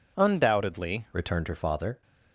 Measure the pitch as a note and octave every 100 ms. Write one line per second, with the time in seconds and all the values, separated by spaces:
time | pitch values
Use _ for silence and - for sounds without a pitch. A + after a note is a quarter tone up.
0 | _ - G3+ F#3+ B2 G#2 G2 E2+ F2 G#2+
1 | A2 F#2 - F2 D#2+ F2 D#2+ D2+ G2 B2+
2 | _ _ _